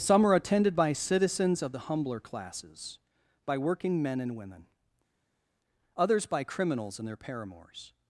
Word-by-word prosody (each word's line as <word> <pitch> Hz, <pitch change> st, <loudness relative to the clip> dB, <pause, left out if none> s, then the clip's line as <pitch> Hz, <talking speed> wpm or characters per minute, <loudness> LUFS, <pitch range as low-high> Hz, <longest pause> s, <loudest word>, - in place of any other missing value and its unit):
Some 200 Hz, +1 st, +7 dB
are 200 Hz, -, +6 dB
attended 205 Hz, +1 st, +4 dB
by 165 Hz, -3 st, +4 dB
citizens 185 Hz, +4 st, +2 dB
of 140 Hz, -3 st, -5 dB
the 135 Hz, -, -9 dB
humbler 145 Hz, -7 st, -4 dB
classes, 65 Hz, -, -11 dB, 0.5 s
by 140 Hz, -1 st, -1 dB
working 175 Hz, +4 st, -1 dB
men 130 Hz, -3 st, -1 dB
and 125 Hz, -2 st, -5 dB
women; 95 Hz, -6 st, -16 dB, 1.3 s
others 195 Hz, +3 st, +3 dB
by 140 Hz, -, -2 dB
criminals 130 Hz, -, -3 dB
and 110 Hz, -, -8 dB
their 110 Hz, -1 st, -9 dB
paramours. 95 Hz, -10 st, -13 dB
145 Hz, 150 wpm, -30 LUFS, 115-185 Hz, 1.3 s, Some